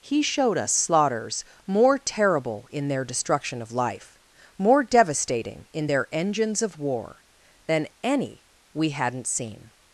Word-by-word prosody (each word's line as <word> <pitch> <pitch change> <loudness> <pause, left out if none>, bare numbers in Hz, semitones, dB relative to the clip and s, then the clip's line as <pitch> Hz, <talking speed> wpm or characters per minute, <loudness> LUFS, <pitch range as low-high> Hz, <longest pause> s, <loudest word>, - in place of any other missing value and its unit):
He 295 +1 0
showed 255 - +2
us - - -1
slaughters 135 -9 +2 0.2
more 240 +8 +5
terrible 150 - 0
in 145 -1 -5
their 135 -2 -2
destruction 130 0 -2
of 115 0 -13
life, 120 -1 -4 0.4
more 250 +9 +5
devastating 215 - +2
in 155 0 -4
their 140 -4 0
engines 205 +6 -1
of 195 -8 -3
war, 130 -7 -6 0.4
than 155 -1 +1 0.2
any 255 +1 -2 0.3
we 155 +1 -1
hadn't 130 -4 -4
seen. 115 -3 -4
150 Hz, 140 wpm, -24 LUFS, -, 0.4 s, more